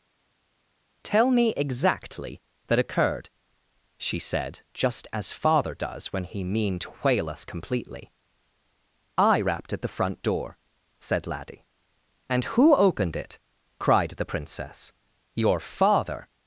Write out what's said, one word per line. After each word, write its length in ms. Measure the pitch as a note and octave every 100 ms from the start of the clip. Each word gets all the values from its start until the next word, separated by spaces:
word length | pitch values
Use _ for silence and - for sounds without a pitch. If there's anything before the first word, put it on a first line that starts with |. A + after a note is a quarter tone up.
| _ _ _ _ _ _ _ _ _ _
"Tell 280 | - G#3 B3+
me 240 | B3 A#3 -
exactly 840 | D3 B2 E3+ A2 - - C2+ D2 _ _ _
that 100 | A#2+
occurred," 520 | B2 - A#2+ C#2 - _ _ _ _ _ _ _
she 220 | - F2
said, 420 | - D#2+ C2+ - _
just 340 | - - - -
as 200 | A2 -
father 420 | - D#3 D#3+ E2+
does 340 | D2 B1+ - -
when 160 | F#2+
he 200 | F2+ G2+
mean 340 | F2+ G#2+ G#2 F2+
to 100 | - -
whale 240 | C#3 A#2+ D#2+
us 160 | D2+
completely. 680 | - F2 - B2 - - - _ _ _ _ _ _ _ _ _ _ -
"I 240 | G#3 E3
rapped 340 | F#2 E2+ -
at 80 | G#2
the 60 | A2+
front 340 | - F#2+ F#2+
door," 360 | A2 F2+ B1+ - _ _ _ _
said 260 | - F2+ E2+
Laddie. 400 | D2+ C#2 - _ _ _ _ _ _ _
"And 140 | B2+
who 320 | - - D4+ D4+
opened 400 | G2+ - F2 D#2
it?" 240 | - - _ _ _ _
cried 320 | - A2 E2
the 140 | - F2
Princess. 680 | E2+ D2 - C#2 - - _ _ _ _
"Your 260 | - A2 F2
father!" 680 | - - G3 F#3 G2 B1 - _